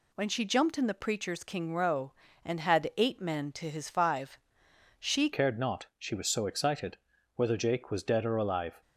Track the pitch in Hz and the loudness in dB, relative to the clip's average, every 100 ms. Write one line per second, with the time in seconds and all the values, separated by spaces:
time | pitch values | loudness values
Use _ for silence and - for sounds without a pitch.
0 | _ - 208 - 208 247 320 302 240 196 | _ -6 -4 -2 2 4 4 2 0 0
1 | - 214 - 170 - 190 165 165 180 143 | -4 -2 -4 -6 -6 -6 -4 0 2 2
2 | 135 _ - _ - 170 160 160 156 - | -2 _ -20 _ -6 -4 4 4 4 0
3 | 247 262 180 151 143 - 160 151 143 - | 0 0 -4 -2 -4 -8 -8 -8 -4 0
4 | 170 139 135 - _ _ _ _ _ _ | 2 2 -4 -16 _ _ _ _ _ _
5 | - - 294 - 139 110 127 90 - _ | -2 0 0 2 0 0 -2 -2 -8 _
6 | - 101 87 - 101 - 143 143 92 - | -8 -4 -2 0 -2 0 -2 -2 -6 -10
7 | _ _ _ - 120 113 117 123 - 98 | _ _ _ -2 0 2 2 0 -2 -4
8 | - 113 113 113 104 90 85 - _ | 2 2 2 0 0 0 -4 -10 _